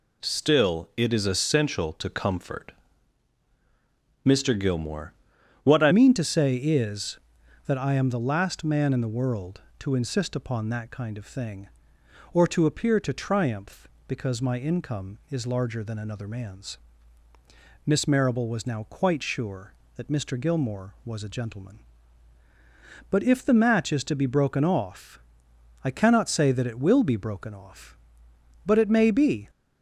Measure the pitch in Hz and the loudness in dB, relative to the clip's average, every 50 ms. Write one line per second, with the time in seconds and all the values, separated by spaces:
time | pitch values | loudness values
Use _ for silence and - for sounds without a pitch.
0 | _ _ _ _ - - - - - - 151 139 107 92 85 82 85 - _ - | _ _ _ _ -8 -6 -6 -4 2 4 4 4 4 2 2 -2 -6 -8 _ -2
1 | 120 113 113 110 101 101 92 - - - - 151 151 139 - - 85 78 78 _ | 0 0 2 0 0 0 -2 -2 0 2 2 2 2 2 -2 -4 -4 -4 -6 _
2 | - 92 - - - 104 95 90 - - - - - - _ _ _ _ _ _ | -8 -8 -6 -2 -2 -2 -2 -2 -6 -10 -14 -14 -14 -20 _ _ _ _ _ _
3 | _ _ _ _ _ _ _ _ _ _ _ _ _ _ _ _ _ _ _ _ | _ _ _ _ _ _ _ _ _ _ _ _ _ _ _ _ _ _ _ _
4 | _ _ _ _ _ 135 135 135 - - 120 101 98 95 87 80 80 78 76 76 | _ _ _ _ _ 4 4 4 2 0 0 2 0 0 0 0 -4 -6 -8 -10
5 | 76 76 _ _ _ _ _ _ _ _ _ _ _ 131 151 156 156 147 170 220 | -12 -14 _ _ _ _ _ _ _ _ _ _ _ 4 6 6 6 6 6 8
6 | 262 269 254 180 156 - - 170 147 135 127 123 131 156 160 139 113 104 104 101 | 6 6 6 2 0 -2 0 0 2 2 0 -2 0 0 0 0 0 -2 -6 -8
7 | - - - - _ _ _ _ _ _ - _ _ - 139 131 131 139 139 135 | -10 -10 -12 -14 _ _ _ _ _ _ -20 _ _ -4 -4 -2 0 0 0 2
8 | 131 131 120 120 117 131 147 165 190 175 - - - 156 151 147 147 143 135 123 | 2 0 0 -2 -2 -2 0 0 -2 -2 -4 -6 -4 -2 0 0 2 2 0 0
9 | 117 110 107 120 127 131 120 104 90 90 98 - - _ _ _ - 147 135 127 | -2 -2 -2 -2 -2 -2 -2 -4 -6 -12 -16 -18 -20 _ _ _ -4 -2 0 0
10 | 120 - - 208 170 - - 143 - - 127 113 107 110 120 120 113 113 - - | -2 0 -2 -2 -2 -2 -6 -10 -6 -4 -6 -4 -4 -4 -4 -6 -8 -10 -10 -10
11 | 123 110 104 101 98 - - 139 120 110 101 95 98 - _ _ _ _ _ _ | -8 -8 -8 -10 -14 -10 -8 -8 -8 -8 -8 -12 -16 -18 _ _ _ _ _ _
12 | _ _ - - - - - 175 175 165 - 175 160 151 - - - 233 226 208 | _ _ -20 -20 -20 -2 2 2 2 4 4 2 2 2 0 0 0 0 0 2
13 | - - 131 - - - 196 202 180 131 110 98 98 - - - - - _ _ | 0 -2 -6 -6 -4 -2 0 2 2 0 -2 -4 -8 -16 -20 -20 -20 -20 _ _
14 | _ - 131 - - 135 127 113 131 127 123 123 127 156 175 180 - - 123 98 | _ -10 -8 -4 -4 -4 -2 -2 -2 -2 -2 -2 -2 -2 -2 -2 -4 -6 -8 -8
15 | 92 95 101 - _ _ 139 127 113 123 123 123 127 117 110 117 107 104 113 107 | -8 -12 -14 -16 _ _ -8 -8 -6 -4 -2 -2 -2 -2 -4 -6 -8 -8 -8 -8
16 | 107 107 107 98 104 98 113 123 120 101 95 95 98 - - _ - - _ _ | -8 -8 -8 -10 -10 -10 -8 -8 -8 -10 -12 -14 -16 -16 -16 _ -20 -20 _ _
17 | _ - _ - _ _ - _ _ _ _ - - - - _ _ 143 151 143 | _ -20 _ -20 _ _ -20 _ _ _ _ -20 -20 -20 -20 _ _ 0 0 0
18 | - - 143 139 135 127 117 123 120 113 117 113 - 127 117 107 107 _ - - | 2 0 2 2 2 2 0 -2 -4 -4 -6 -6 -6 -8 -8 -8 -10 _ -6 -2
19 | - 185 170 131 - - - - 120 104 95 92 92 - _ _ _ _ _ - | 0 0 0 -2 -4 -6 -6 -6 -6 -8 -8 -12 -16 -20 _ _ _ _ _ -14
20 | 120 - 147 147 - - 139 123 127 165 170 165 139 113 104 95 95 101 - _ | -6 -4 -4 -4 -4 -4 -8 -4 -2 -2 0 0 0 -2 -4 -8 -12 -16 -18 _
21 | _ 120 113 104 104 104 - 127 117 113 - 101 95 98 101 107 - _ _ _ | _ -10 -10 -8 -10 -8 -8 -6 -8 -8 -8 -12 -16 -16 -20 -20 -20 _ _ _
22 | _ _ _ _ _ _ _ _ _ _ _ _ _ _ _ _ - - - - | _ _ _ _ _ _ _ _ _ _ _ _ _ _ _ _ -20 -20 -20 -20
23 | - - - 196 - 240 254 254 - - 254 220 220 240 233 185 - - 151 139 | -6 -2 -2 2 4 4 2 2 4 4 4 6 6 4 2 2 0 0 -4 -4
24 | - - 156 135 139 127 120 143 143 139 - 143 143 175 185 139 101 90 - - | -2 -4 -2 -2 0 2 2 2 2 2 2 0 0 2 2 0 -2 -4 -12 -20
25 | - - - - _ _ _ _ _ _ _ _ _ _ _ _ - 135 131 - | -20 -20 -20 -20 _ _ _ _ _ _ _ _ _ _ _ _ -6 -6 0 4
26 | - 226 240 226 185 - - - 151 135 127 123 123 123 110 123 131 170 240 285 | 4 6 6 4 2 0 0 2 4 4 4 2 -2 -4 -4 -2 4 4 6 6
27 | 240 147 117 101 92 110 104 92 - 110 104 98 95 95 - - - - - _ | 6 4 0 0 -2 -6 -8 -8 -10 -14 -14 -14 -18 -20 -20 -20 -20 -20 -20 _
28 | _ _ _ _ - - _ _ _ _ _ - _ 175 214 220 220 202 220 226 | _ _ _ _ -20 -20 _ _ _ _ _ -12 _ 2 4 4 4 4 4 4
29 | 220 226 202 269 302 262 139 104 107 - _ _ _ _ _ _ | 6 4 4 4 2 2 0 -2 -6 -16 _ _ _ _ _ _